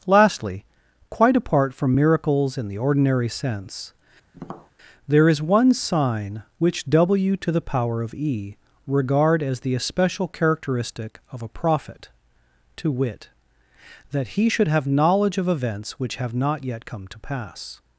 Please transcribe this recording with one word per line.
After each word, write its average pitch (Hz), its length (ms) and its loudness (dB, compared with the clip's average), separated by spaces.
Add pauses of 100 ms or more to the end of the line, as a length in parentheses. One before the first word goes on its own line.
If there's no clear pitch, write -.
Lastly, 180 580 4 (440)
quite 233 260 2
apart 139 380 2
from 131 220 0
miracles 143 640 2
in 113 100 -6
the 101 100 -8
ordinary 135 520 2
sense, - 640 -8 (1120)
there 151 220 6
is 156 120 2
one 214 320 4
sign 110 720 -2 (160)
which 170 280 0
w 190 500 2
to 175 160 -4
the 165 80 2
power 117 420 -2
of 113 120 -6
e 107 420 -6 (300)
regard 139 560 2
as 135 180 -4
the 127 140 -2
especial 180 520 -2
characteristic 131 920 -4 (100)
of 120 120 -12
a 113 60 -10
prophet, - 600 -4 (680)
to - 140 -2
wit, 123 380 -4 (840)
that 139 180 -4
he 220 200 0
should 214 220 0
have 151 180 0
knowledge 175 520 2
of 180 100 -2
events 120 520 -4
which 127 160 -6
have 120 160 -6
not 135 320 -2
yet 120 220 -8
come 98 240 -12
to 110 100 -18
pass. - 640 -12 (180)